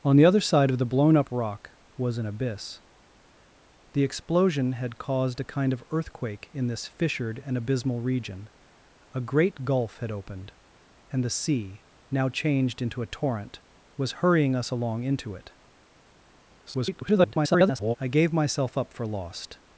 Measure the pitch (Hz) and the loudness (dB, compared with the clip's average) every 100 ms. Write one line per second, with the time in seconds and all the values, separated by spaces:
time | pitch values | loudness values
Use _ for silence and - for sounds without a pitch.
0 | 143 139 165 202 - 151 139 127 123 127 | 6 8 8 6 4 4 4 2 0 4
1 | 151 160 131 123 110 101 - _ _ - | 6 6 4 -4 -4 -8 -16 _ _ -4
2 | 123 117 107 107 127 101 - - _ _ | -4 -2 -6 -4 -6 -6 -12 -16 _ _
3 | _ _ _ _ _ _ _ _ _ 143 | _ _ _ _ _ _ _ _ _ -2
4 | 135 - - 170 190 143 127 123 123 117 | -2 -2 -2 2 2 2 -2 -2 -6 -8
5 | - 131 131 123 131 143 135 127 - 160 | -4 -2 -2 -4 -8 -2 -2 -2 -4 -6
6 | 160 - 117 104 - 143 123 113 - - | -6 -8 -8 -8 -12 -6 -4 -4 -10 -4
7 | 160 - 117 113 139 127 117 135 131 120 | -4 -2 -6 -6 -6 -4 -2 -2 -2 -2
8 | 123 127 110 95 104 _ _ _ _ _ | -2 -2 -4 -12 -16 _ _ _ _ _
9 | _ 131 117 139 185 - 131 131 113 - | _ -8 -2 0 0 -2 -2 -2 -2 -6
10 | 113 104 - 95 98 _ _ _ _ _ | -8 -8 -10 -14 -14 _ _ _ _ _
11 | _ 131 120 - - 135 98 98 _ _ | _ -4 -2 -4 -2 -2 -4 -14 _ _
12 | _ 139 131 - 156 139 131 - 120 123 | _ -2 -2 -2 0 2 0 0 -4 -4
13 | 113 - 143 113 98 - _ _ _ - | -8 -4 -2 -2 -8 -16 _ _ _ -4
14 | 131 - 180 170 139 127 120 120 117 113 | -4 2 4 4 4 2 -2 -2 -2 -2
15 | 127 139 117 92 - _ _ _ _ _ | -2 -2 -4 -12 -16 _ _ _ _ _
16 | _ _ _ _ _ _ - 131 123 - | _ _ _ _ _ _ -10 -4 -4 -6
17 | - 202 175 - 147 185 190 127 104 117 | 0 2 4 2 2 4 4 2 -2 -2
18 | 131 139 165 160 147 - 131 - 123 - | 0 2 2 2 0 0 -2 -2 -4 -6
19 | 113 104 87 - - - _ | -4 -4 -8 -12 -16 -18 _